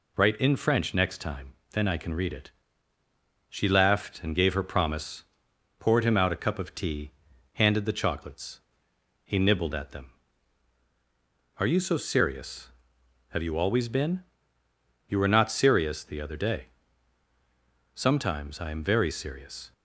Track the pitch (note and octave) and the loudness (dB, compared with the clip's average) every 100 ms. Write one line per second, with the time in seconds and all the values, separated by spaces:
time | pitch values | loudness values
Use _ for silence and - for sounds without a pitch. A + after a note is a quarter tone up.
0 | _ - G#2 G#2+ C3 C#3 - C3 - F#2 | _ 2 2 4 0 2 2 0 0 0
1 | F#2 - D#2+ C#2+ C#2 - _ G#2+ G#2 E2+ | 0 -2 -8 -8 -12 -20 _ -2 0 -2
2 | F2 D#2+ F2+ D2 - _ _ _ _ _ | -4 -2 -4 -6 -14 _ _ _ _ _
3 | _ _ _ _ _ - G2+ F#2+ F#2+ G2+ | _ _ _ _ _ -4 2 4 4 2
4 | - - D#2+ D#2+ F#2 F#2+ F#2 F#2 D#2+ D#2 | -2 -10 -4 2 2 2 -2 0 0 -2
5 | - - _ _ _ _ _ _ - A#2 | -8 -16 _ _ _ _ _ _ 2 2
6 | A#2 G2+ F#2 E2+ A2 G#2 F2+ - F2 D2+ | 4 2 2 0 -4 -4 -10 -6 -4 -4
7 | D2 _ _ - _ - G#2+ G#2 G#2 - | -8 _ _ -20 _ 2 2 4 -2 -2
8 | F#2+ C#2+ D#2 C#2 - - _ _ _ _ | -2 -2 -12 -16 -16 -16 _ _ _ _
9 | _ _ _ G2 F#2+ G2 D#2+ D2 C#2 D2 | _ _ _ 2 2 2 0 -6 -8 -14
10 | C#2 _ _ _ _ _ _ _ _ _ | -16 _ _ _ _ _ _ _ _ _
11 | _ _ _ _ _ - G#2 F3 F#3 E3 | _ _ _ _ _ -2 2 2 0 -4
12 | - C3 E2 C2 - - - _ _ _ | 0 2 2 0 -12 -16 -18 _ _ _
13 | _ _ _ E2+ E2 D#2 F#2+ A#2+ A#2+ B2+ | _ _ _ -4 -2 0 2 0 0 -2
14 | D3+ F3+ - _ _ _ _ _ _ _ | -2 -4 -8 _ _ _ _ _ _ _
15 | _ G2+ G2 A2 G#2+ - C3+ G#2+ D#2 D2+ | _ 0 4 4 4 4 4 4 2 -4
16 | - D2+ D2 D2+ G#2+ F2 - _ _ _ | -8 -8 -8 -4 -4 -4 -8 _ _ _
17 | _ _ _ _ _ _ _ _ _ - | _ _ _ _ _ _ _ _ _ 0
18 | B2+ C#3+ G2+ D2+ C#2+ C#2+ E2 D#2 D#2+ A2+ | 2 2 0 -4 -6 -8 -6 -4 0 2
19 | E2+ - D2+ C2 C2 - - _ | 2 -2 -10 -12 -14 -18 -18 _